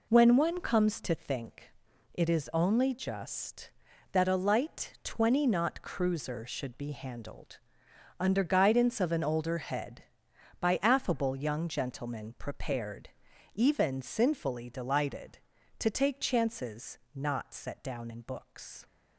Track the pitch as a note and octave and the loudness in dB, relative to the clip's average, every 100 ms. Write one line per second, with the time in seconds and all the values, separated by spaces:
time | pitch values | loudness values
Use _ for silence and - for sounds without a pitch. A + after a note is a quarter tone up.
0 | _ A#3 A#3+ B3 E4 E4+ - A3 G#3+ - | _ 8 8 8 4 0 2 4 4 0
1 | - D#3+ - B2+ A2+ - - - _ _ | -2 -4 -2 -4 -4 -16 -20 -20 _ _
2 | _ - E3 E3 - E3 F3+ A3+ C4+ B3+ | _ -2 2 0 0 0 2 2 2 -2
3 | - G#2 A2 - - - - _ _ - | -6 -6 -8 -10 -12 -14 -20 _ _ -20
4 | _ F#3 F3+ F#3 F#3+ G#3+ D4+ - - - | _ 0 2 2 2 2 0 -8 -14 -12
5 | - - A3+ C4+ C#4+ F#3 E3+ - - - | -10 0 2 4 2 2 0 -4 -12 -2
6 | F3+ E3+ - A2+ - - C3+ - C#3+ C#3 | 0 0 -6 -8 -8 -8 -8 -6 -8 -6
7 | C3+ A#2+ G#2 G#2+ - - _ _ _ - | -8 -8 -10 -14 -18 -20 _ _ _ -20
8 | - - F#3+ F#3+ F3+ F#3 G3 A3+ A#3+ - | -20 -2 0 2 2 4 6 6 2 2
9 | F3 E3 D3+ D#3+ D#3+ E3 - B2 G2 A#2 | 0 2 2 0 0 -4 -4 -6 -6 -14
10 | - _ _ _ - - F3 F3+ G#3+ C4 | -20 _ _ _ -20 -4 0 2 2 2
11 | - D#3+ C3+ C3+ D3 D3+ E3 - B2+ - | 0 0 0 -2 -2 -2 -2 -2 -4 -4
12 | A#2+ A#2 G#2+ - - - - C3+ G#2 G2+ | -8 -6 -8 -6 -6 -2 -2 -2 -4 -10
13 | - _ - - - - B3+ D4 D#3 C3 | -16 _ -20 -20 -14 2 2 4 0 0
14 | - - B3+ D#4 C#3 B2 A#2+ B2+ B2 C#3 | -4 2 2 2 -2 -4 -8 -8 0 0
15 | D3 A2 - - _ _ _ - A3+ - | 0 -4 -14 -20 _ _ _ -4 -4 2
16 | C#4 C4+ - A#3+ A3+ - A#2+ G#2+ - - | 0 0 0 0 0 -2 -10 -8 -14 -18
17 | _ C3+ C#3+ C3+ - - - G#2 C3+ A#2+ | _ -6 -2 -2 -6 -12 -10 -10 -8 -8
18 | A#2 A#2 A#2 C3 _ - - - - _ | -8 -10 -10 -10 _ -20 -18 -18 -20 _
19 | _ | _